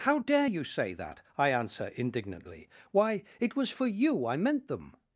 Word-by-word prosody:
"'How 285 +2 +4
dare 285 +2 +4
you 185 - 0
say 120 -7 -2
that?' - - -11 0.2
I 140 0 +6
answer 120 -4 -2
indignantly. 100 -10 -6 0.2
'Why, 205 -1 +3 0.2
it 235 -1 0
was 265 -5 +1
for 260 +1 -1
you 240 - +2
I 120 +3 0
meant 275 - +1
them.' - - -8
200 Hz, 185 wpm, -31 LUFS, -, 0.2 s, I